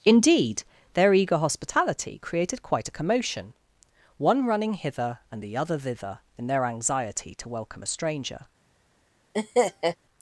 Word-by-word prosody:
Indeed 300 +11 +7 0.3
their 195 +3 +7
eager 190 -2 +5
hospitality 160 -2 0
created 175 +9 -3
quite - - -1
a - - -13
commotion, 225 +10 -1 0.6
one 270 -2 +4
running 215 -1 +1
hither 125 -9 -4
and 110 -2 -10
the 105 +2 -10
other 160 +4 -1
thither 120 -8 -7 0.2
in 120 - -7
their 135 -1 +2
anxiety 120 -1 -2
to 115 - -12
welcome 110 -5 -9
a - - -12
stranger. 155 -6 -4
150 Hz, 130 wpm, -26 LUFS, 120-200 Hz, 0.6 s, Indeed